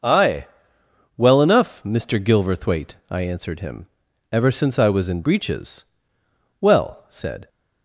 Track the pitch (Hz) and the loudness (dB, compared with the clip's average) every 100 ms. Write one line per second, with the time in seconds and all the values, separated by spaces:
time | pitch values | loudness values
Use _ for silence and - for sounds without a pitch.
0 | 120 165 170 76 - _ _ _ _ _ | 2 2 2 -2 -12 _ _ _ _ _
1 | _ - 120 139 151 233 226 - 101 113 | _ 2 4 6 6 4 2 -6 -4 -4
2 | - 113 98 110 95 92 - 82 - - | -2 -2 2 2 2 -2 -2 -4 -4 -18
3 | _ 92 90 87 - 80 78 55 87 _ | _ -6 -6 -6 -8 -10 -10 -12 -16 _
4 | _ _ _ 113 127 - 143 127 107 98 | _ _ _ 0 0 0 -2 2 2 2
5 | 90 87 107 202 - 73 - - _ _ | -2 -4 -2 -2 -4 -8 -10 -18 _ _
6 | _ _ _ _ _ _ 196 160 - - | _ _ _ _ _ _ 2 2 2 -12
7 | _ - 80 55 - _ _ _ | _ -12 -10 -10 -16 _ _ _